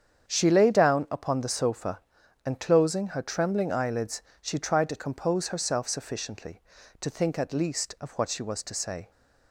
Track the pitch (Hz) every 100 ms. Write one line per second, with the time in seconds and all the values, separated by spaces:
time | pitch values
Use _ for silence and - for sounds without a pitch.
0 | _ _ _ - 170 180 220 208 151 139
1 | 147 147 - 131 123 - 123 113 101 90
2 | _ _ _ _ - 131 - 165 160 185
3 | 196 143 - - 170 202 185 127 127 117
4 | 113 - _ _ - 147 - 156 156 143
5 | 143 135 170 180 - 175 - 123 123 -
6 | - 113 - 104 - 87 _ - - _
7 | 143 - 165 156 131 139 170 - - -
8 | 143 - 110 - 110 104 - - - 90
9 | 98 _ _ _ _